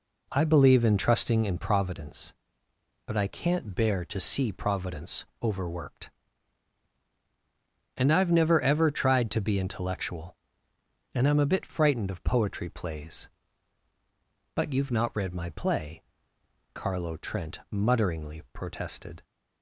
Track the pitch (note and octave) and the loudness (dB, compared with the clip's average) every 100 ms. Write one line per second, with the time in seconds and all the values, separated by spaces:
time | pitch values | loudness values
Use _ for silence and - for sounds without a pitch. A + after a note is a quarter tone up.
0 | _ _ _ C3+ D#3+ D3+ C3+ B2+ A#2 G2+ | _ _ _ -2 4 6 8 8 6 4
1 | - A#2 - A2+ G#2+ F2 - G2+ F#2 D#2+ | 4 2 4 2 2 -2 0 0 0 -6
2 | D2 - - _ _ _ _ _ _ _ | -10 -12 -14 _ _ _ _ _ _ _
3 | - G#2+ G2 - E3+ F3 A2+ F#2 A2+ F#2+ | -4 -2 -2 -2 -2 -2 -2 0 0 0
4 | F2 G2 - - B2 F#2 G#2+ G2 F2+ D#2 | -4 2 4 4 0 -2 -2 -2 -4 -6
5 | F2 - - _ A2+ F#2 F2 E2+ D2 _ | -6 -8 -8 _ -4 -2 -4 -6 -10 _
6 | - _ _ _ _ _ _ _ _ _ | -20 _ _ _ _ _ _ _ _ _
7 | _ _ _ _ _ _ _ _ _ - | _ _ _ _ _ _ _ _ _ -2
8 | C3+ D#3+ F3+ E3+ D#3+ E3 C3 D3+ D#3+ - | 2 2 4 2 4 2 2 2 2 2
9 | C3+ C3 A2+ A2+ G2+ G2 F#2 - F#2 F2+ | 2 2 2 0 0 0 -2 -4 -4 -4
10 | - E2+ E2+ _ _ _ _ _ _ _ | -6 -8 -10 _ _ _ _ _ _ _
11 | _ B2+ C#3 D3 C#3+ - - - D3+ B2 | _ 0 2 2 2 0 -2 0 2 2
12 | F#2+ F#2 - B2+ G#2 - F2 - E2+ D#2 | -4 -2 0 2 0 -4 -10 -6 -8 -8
13 | D#2 - - _ _ _ _ _ _ _ | -8 -10 -12 _ _ _ _ _ _ _
14 | _ _ _ _ _ - D#3 C3+ C#3 A#2 | _ _ _ _ _ -6 -2 -2 0 0
15 | A#2 - F#2+ F2+ F2 - F#3 C3+ D#2 D#2+ | 0 -2 -4 -4 -6 -4 -2 -2 -4 -14
16 | _ _ _ _ _ _ _ - G2 F#2 | _ _ _ _ _ _ _ -6 -4 -2
17 | E2+ D#2+ - G#2 D#2+ - - G2+ G#2+ B2 | -2 -6 -4 -4 -4 -10 -6 0 2 2
18 | G2+ D#2+ D2+ D2+ - - F2 - F2 - | 2 0 -6 -10 -12 -10 -8 -6 -8 -8
19 | F2+ E2+ _ _ _ _ | -10 -14 _ _ _ _